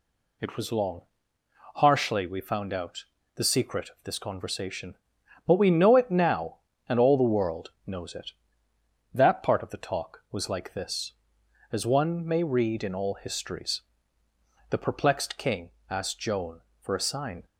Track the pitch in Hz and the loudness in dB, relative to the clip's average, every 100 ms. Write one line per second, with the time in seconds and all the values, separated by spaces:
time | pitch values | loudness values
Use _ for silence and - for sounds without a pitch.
0 | _ _ _ _ 113 - 110 110 98 85 | _ _ _ _ -10 -8 -4 -2 -4 -6
1 | _ _ _ _ _ _ - - 147 135 | _ _ _ _ _ _ -20 4 6 6
2 | - 107 87 95 - 107 101 95 87 - | 2 -2 -2 -6 -6 -6 -4 -6 -6 -12
3 | - _ _ - 113 135 120 92 - _ | -20 _ _ -4 0 0 0 -6 -8 _
4 | - - 110 95 104 - 92 - 92 - | -10 -8 -8 -8 -8 -6 -8 -8 -14 -16
5 | _ _ _ - - 185 202 165 196 254 | _ _ _ -8 4 6 8 8 8 8
6 | 247 180 170 95 80 - _ _ - 120 | 6 2 2 0 -4 -12 _ _ -2 4
7 | 127 139 123 107 90 80 - _ - 92 | 6 6 4 2 0 -4 -12 _ -10 -8
8 | 85 87 - _ _ _ _ _ _ _ | -8 -12 -14 _ _ _ _ _ _ _
9 | _ 117 143 - - 107 - 104 - 90 | _ 4 4 4 0 0 0 -12 -6 -6
10 | 80 - _ 104 - 92 - - - - | -6 -16 _ -8 -4 -6 -6 -10 -8 -8
11 | - _ _ _ _ _ _ 110 113 135 | -10 _ _ _ _ _ _ -4 2 2
12 | 156 170 165 165 170 127 113 113 101 92 | 2 -4 -2 -2 0 0 0 -2 -6 -4
13 | 98 98 - - - 82 - - _ _ | -6 -6 -8 -10 -8 -8 -6 -8 _ _
14 | _ _ _ _ _ _ _ 131 - - | _ _ _ _ _ _ _ -4 -4 0
15 | 143 139 - - 135 95 85 _ _ 95 | 0 0 -6 -6 -4 -4 -8 _ _ -6
16 | - - 113 101 85 82 _ _ - 95 | -6 -6 -4 -4 -4 -12 _ _ -4 -4
17 | - 139 139 85 - | -2 -6 -8 -12 -16